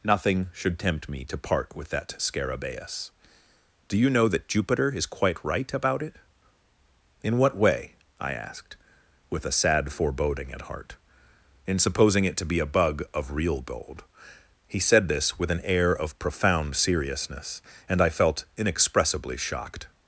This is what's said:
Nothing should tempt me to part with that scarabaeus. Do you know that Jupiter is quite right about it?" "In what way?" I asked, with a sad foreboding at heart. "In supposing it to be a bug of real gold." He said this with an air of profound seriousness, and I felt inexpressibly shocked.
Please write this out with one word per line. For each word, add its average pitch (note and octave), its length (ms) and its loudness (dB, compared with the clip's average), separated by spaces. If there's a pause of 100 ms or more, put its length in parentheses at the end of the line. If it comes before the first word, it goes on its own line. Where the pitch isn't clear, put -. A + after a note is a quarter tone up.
Nothing F#2+ 480 2
should F2+ 280 -2
tempt D#2+ 300 -2
me C2+ 160 -6
to - 120 -6
part - 380 -2
with D2+ 140 -10
that - 280 -6
scarabaeus. C2 920 -6 (760)
Do G2 80 0
you B2 120 6
know A#2 200 4
that - 180 -2
Jupiter B2+ 480 0
is F2 120 -4
quite - 360 0
right F#2 300 -2
about C3+ 300 -2
it?" D#3 120 -10 (1040)
"In A2+ 160 0
what C3 200 4
way?" F2+ 400 2 (200)
I C#2 160 -6
asked, - 440 -12 (520)
with - 160 -6
a C#2+ 140 -2
sad D2 320 2
foreboding C#2 640 -2
at - 180 -12
heart. - 240 -12 (720)
"In F#2+ 120 0
supposing G2+ 440 6
it F#2 140 0
to F#2 80 -4
be E2 160 0
a D2+ 120 -2
bug E2 300 2 (100)
of D2 200 -4
real D#2 280 0
gold." - 440 -12 (640)
He G2+ 100 -4
said G2+ 300 6
this - 280 -2
with F2 140 -2
an E2 140 -2
air F2 260 2
of D#2+ 280 -2
profound D#2 580 0
seriousness, D2 840 -4 (280)
and F2+ 120 2
I F2 80 6
felt D#2+ 360 2 (120)
inexpressibly D#2+ 760 0
shocked. - 540 -8 (180)